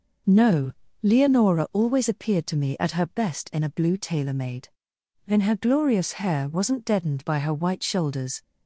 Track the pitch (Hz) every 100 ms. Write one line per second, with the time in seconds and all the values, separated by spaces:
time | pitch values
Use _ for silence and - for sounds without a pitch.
0 | _ _ - 196 233 160 135 - - _
1 | 202 240 277 262 208 165 151 202 233 269
2 | 233 - - 190 - 147 139 139 175 165
3 | 175 - 214 139 - 156 151 - 165 190
4 | - 160 139 135 127 123 - _ _ _
5 | _ _ - 208 202 226 233 277 302 214
6 | 170 - 190 147 139 165 202 262 226 202
7 | 170 139 - 147 151 151 175 185 - 190
8 | 151 135 131 - _ _